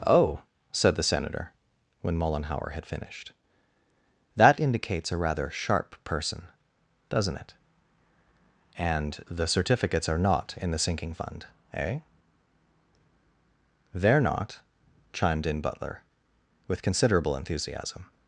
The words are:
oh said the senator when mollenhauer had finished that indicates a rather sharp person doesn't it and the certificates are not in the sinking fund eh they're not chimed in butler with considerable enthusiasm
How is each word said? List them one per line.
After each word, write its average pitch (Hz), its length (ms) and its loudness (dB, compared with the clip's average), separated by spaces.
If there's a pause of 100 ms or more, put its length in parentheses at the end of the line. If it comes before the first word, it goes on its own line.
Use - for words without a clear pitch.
oh 98 340 4 (300)
said 90 240 4
the 80 80 -2
senator - 480 -4 (500)
when 85 160 0
mollenhauer 76 560 -2
had 80 120 -10
finished - 480 -12 (1000)
that 135 240 8
indicates 117 520 -2
a 87 60 -2
rather 78 320 -2
sharp - 540 -2
person 80 440 -6 (640)
doesn't 98 280 0
it - 160 -16 (1200)
and 78 520 -2
the 85 180 -2
certificates 92 600 2
are 80 100 2
not 90 400 2
in 90 140 -4
the 80 80 -2
sinking 82 340 -4
fund - 320 -10 (280)
eh 95 260 -4 (1900)
they're 104 280 4
not - 380 -2 (540)
chimed 80 320 0
in 78 160 -2
butler - 420 -6 (640)
with - 160 -4
considerable 90 520 2
enthusiasm 73 760 -8 (160)